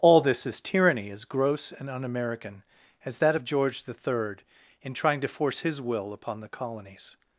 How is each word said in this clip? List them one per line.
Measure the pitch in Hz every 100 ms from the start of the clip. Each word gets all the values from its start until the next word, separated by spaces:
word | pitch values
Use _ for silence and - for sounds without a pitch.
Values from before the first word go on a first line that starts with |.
All | 170 165
this | 139 120 131
is | -
tyranny | - 190 185 127 101
as | 104
gross | - 131 135 147 -
and | - 139
un | 127
American | 127 123 120 117 104 101 _ _ _ _
as | 135 120
that | 156
of | 156
George | 123 143 139 123
the | -
Third | 113 - 120 107 98 _ _ _ _
in | 135
trying | 127 156 147
to | 131
force | - 143 -
his | 165 143
will | 120 113 101
upon | 104 - 107
the | 107
colonies. | - 120 113 98 95 - - _